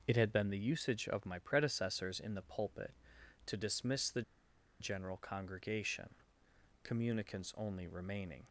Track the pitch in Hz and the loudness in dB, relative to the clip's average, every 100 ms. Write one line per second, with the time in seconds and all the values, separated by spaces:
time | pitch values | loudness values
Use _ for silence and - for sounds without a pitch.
0 | - 117 110 107 101 98 110 160 - 113 | 6 6 8 6 4 2 2 2 2 0
1 | - 104 98 90 - 143 147 - 95 - | 0 -2 -2 -8 2 4 4 2 0 0
2 | 92 92 110 101 - - 104 - - - | -4 -4 -4 -6 -4 -4 -4 -4 -8 -10
3 | - - - - - 104 104 - 123 135 | -20 -20 -20 -16 -6 -2 0 0 0 0
4 | - 127 113 - _ - - - - 98 | 0 -2 -4 -12 _ -20 -20 -10 -4 -2
5 | 95 92 - 98 95 95 - 110 98 - | -2 -6 -4 -4 -4 -6 -2 0 0 -4
6 | - - - - - - - - - 117 | -8 -18 -20 -20 -20 -20 -20 -18 -2 2
7 | 117 110 101 98 90 - 107 95 85 90 | 2 2 0 -6 -6 -4 -4 -2 -4 -6
8 | 90 101 92 67 - | -4 -4 -6 -10 -14